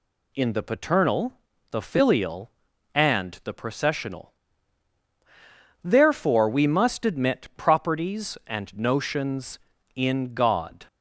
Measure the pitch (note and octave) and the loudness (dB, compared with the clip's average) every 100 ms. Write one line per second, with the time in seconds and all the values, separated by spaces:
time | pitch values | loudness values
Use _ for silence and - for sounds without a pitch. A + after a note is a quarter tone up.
0 | _ _ _ - B2 G#2+ - A2+ - F3+ | _ _ _ -4 -2 -2 -4 -10 0 2
1 | E3 A2 B3 _ _ _ _ A2+ - - | 2 0 -4 _ _ _ _ -8 -2 2
2 | C4+ C#3 F2+ F2 A2 _ _ _ _ D3 | 2 2 0 -6 -14 _ _ _ _ 2
3 | D3+ A2 F#2 - - - A#2 - D3+ D3+ | 2 2 -4 -10 -12 -8 -10 -2 -2 -2
4 | A2+ F#2 - _ _ _ _ _ _ _ | -10 -12 -16 _ _ _ _ _ _ _
5 | _ _ _ - - - _ _ F3 B3 | _ _ _ -20 -20 -20 _ _ 2 6
6 | D4+ C#4+ D#3+ A#2 A2 C3 D3 D#3+ A#3+ - | 6 4 2 4 4 2 2 2 0 0
7 | A3+ D3 B2+ - - - - D#3 - D#3+ | -4 0 -2 -2 -10 -2 2 2 0 -4
8 | F3 G#3 G#3 - - G#2+ G2 G2+ A#2 C#3 | -6 -8 -10 -14 -8 -8 -8 -4 -2 0
9 | - D3 C3+ C3+ B2+ - _ _ _ - | -2 -4 -4 -6 -8 -18 _ _ _ -4
10 | C3 C3 B2+ A#2+ A#2+ F#2+ D#2+ - - _ | -2 -2 -4 0 0 0 -4 -16 -20 _